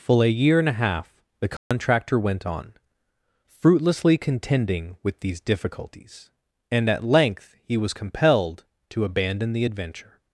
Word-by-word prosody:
Full 120 -1 +4
a - - +4
year 135 +8 +4
and 165 -1 +3
a 150 - +2
half 110 -8 -3 0.2
the - - 0
contractor 120 +1 -1
went 100 -3 -3
on 85 -5 -8 0.7
fruitlessly 165 0 +4
contending 105 - -2
with 100 -2 -4
these 90 -3 -6
difficulties, 105 -1 -6 0.4
and 115 -1 +2
at 105 +1 0
length 130 - +2
he 120 - -4
was 105 -3 -1
compelled 100 - +1 0.3
to 110 -2 -2
abandon 100 +4 -2
the 115 +1 -1
adventure. 100 -9 -7
115 Hz, 145 wpm, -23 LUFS, 95-130 Hz, 0.7 s, Full